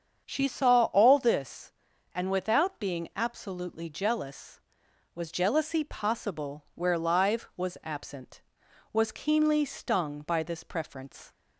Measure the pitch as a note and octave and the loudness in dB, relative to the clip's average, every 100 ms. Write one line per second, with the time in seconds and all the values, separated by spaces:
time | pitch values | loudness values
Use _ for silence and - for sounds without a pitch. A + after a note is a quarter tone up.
0 | _ _ - - C4+ - C4 B3 A#3 G3 | _ _ -10 -4 -4 2 4 6 6 6
1 | A#3 C#4 A#3+ F3 C3+ - - _ _ _ | 8 6 4 2 -2 -16 -20 _ _ _
2 | _ F3+ F#3 F#3+ F#3 A#3 F#4+ _ G3 E3+ | _ -6 -2 0 2 2 0 _ -4 -4
3 | E3+ - A#3 - - F3+ F3+ - E3 D3 | -4 -4 -6 -6 -10 -6 -8 -6 -10 -4
4 | G3+ A#3 C#3 - - - _ _ _ _ | -2 -2 -6 -10 -20 -20 _ _ _ _
5 | _ - E3+ - F3+ D4 D4+ D#4+ D4+ - | _ -8 -6 0 2 2 0 -2 -2 -4
6 | G#3+ A3+ G#3+ D#3 C#3+ D3 _ - F3+ E3+ | -2 -2 -4 -4 -6 -8 _ -4 0 2
7 | E3 F3 G3 A3 - - F3+ - - D3+ | 2 2 2 0 -6 -6 -4 -4 -8 -8
8 | - C3+ C3 - _ _ _ - _ G#3+ | -8 -12 -14 -20 _ _ _ -20 _ -2
9 | A3 - - D4+ D4+ D4+ C#4+ - - G3+ | -2 -2 0 4 4 2 0 -4 -2 0
10 | D3 D3 D3 E3 E3 E3 - F3 D3+ C3 | 0 -6 -4 -2 -2 -8 -6 -6 -6 -10
11 | C3+ - - _ _ | -12 -16 -20 _ _